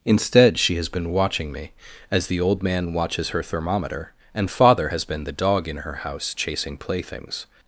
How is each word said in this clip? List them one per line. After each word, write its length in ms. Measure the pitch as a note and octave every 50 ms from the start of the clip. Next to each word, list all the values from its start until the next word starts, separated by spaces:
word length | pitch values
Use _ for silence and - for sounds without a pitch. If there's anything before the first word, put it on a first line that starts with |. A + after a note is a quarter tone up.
| _
Instead 520 | - G#2+ G#2+ - - - B2 B2 A#2 F2
she 180 | - - - F2+
has 140 | F2 E2+ -
been 220 | - F2+ E2+ E2+
watching 400 | F2 F#2+ F#2+ G2 - - D#2+ D2
me 200 | C#2 D2 D2+ - - - - - - - - _
as 180 | G2+ F#2+ -
the 140 | - F#2 F2
old 220 | F2+ F#2 G2+ F#2+ G2
man 300 | F#2+ F#2 F2+ F2+ E2+ E2
watches 360 | E2+ E2+ E2+ - - - -
her 140 | - F2 E2
thermometer 680 | - - E2 D#2+ E2+ F#2+ G#2 E2 - - C#2+ E2 - _ _ _ - -
and 160 | G#2+ G2 F#2+
Father 400 | - - B2+ B2 B2 - D#2
has 180 | C#2+ - E2 -
been 180 | - D#2 D#2 D2
the 80 | -
dog 360 | C#2 - F#2 G2 G2+ F#2+ D#2
in 100 | D#2 D2+
her 180 | D2 D2 D2+ C#2+
house 380 | - - D#2 C#2+ - - - -
chasing 440 | - - - D2+ - - D2+ C#2+
playthings." 720 | - - - F#2 F2+ - - - - - - - - - _ _ _ _